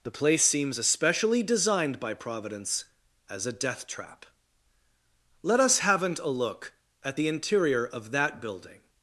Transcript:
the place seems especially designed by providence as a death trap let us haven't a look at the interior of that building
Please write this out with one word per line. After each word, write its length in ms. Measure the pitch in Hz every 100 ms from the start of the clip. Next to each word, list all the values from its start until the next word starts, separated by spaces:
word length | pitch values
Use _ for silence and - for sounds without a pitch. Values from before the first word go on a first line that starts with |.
the 80 | 120
place 320 | - 147 156
seems 340 | - 147 143 120
especially 640 | 110 - 160 170 220 240
designed 560 | 220 233 196 196 151 117
by 140 | 113
providence 720 | 104 120 113 104 104 98 - - _ _ _ -
as 160 | 98
a 80 | 123
death 340 | 117 131 117 -
trap 380 | - 92 - - _ _ _ _ _ _ _ _ _ _ _
let 160 | 165 247
us 200 | 262 -
haven't 400 | 196 190 180 170
a 80 | 151
look 460 | 127 117 92 - _ _ _
at 140 | 139
the 120 | 131 156
interior 580 | 156 - 208 160 123
of 260 | 120 120 107
that 300 | 139 147 -
building 400 | 113 92 - 92 _ _